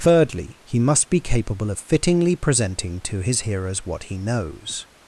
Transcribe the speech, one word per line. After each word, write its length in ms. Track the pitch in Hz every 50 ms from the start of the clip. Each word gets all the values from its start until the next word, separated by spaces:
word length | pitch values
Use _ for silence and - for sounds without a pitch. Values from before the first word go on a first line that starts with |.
Thirdly, 600 | - 170 170 165 156 - - 87 80 - - _ -
he 140 | - - 120
must 320 | 117 135 156 - - -
be 100 | 185 175
capable 480 | - - - 117 107 - 107 95 107 104
of 80 | 98
fittingly 580 | - - - 160 151 - 180 175 175 170 175 180
presenting 640 | - - 156 135 120 113 92 92 - - 90 87 92
to 180 | - - 107 98
his 220 | 90 123 127 -
hearers 460 | - 117 104 95 92 92 95 - -
what 200 | - 80 - -
he 120 | - 98
knows. 680 | 92 95 107 123 120 92 76 - - 101 - - - - _ _ _ _